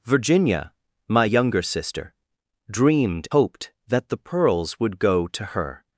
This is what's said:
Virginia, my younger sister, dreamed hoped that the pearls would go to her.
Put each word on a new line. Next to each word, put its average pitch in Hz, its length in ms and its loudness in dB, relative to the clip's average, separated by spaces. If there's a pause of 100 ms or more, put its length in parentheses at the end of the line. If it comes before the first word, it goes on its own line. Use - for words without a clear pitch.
Virginia, 131 680 0 (360)
my 117 180 4
younger 113 380 2
sister, - 520 -8 (580)
dreamed 117 640 0
hoped - 360 0 (160)
that 123 220 -2
the 113 80 -4
pearls 110 600 -2
would 104 220 -4
go 92 260 2
to 98 200 -10
her. 76 380 -8 (140)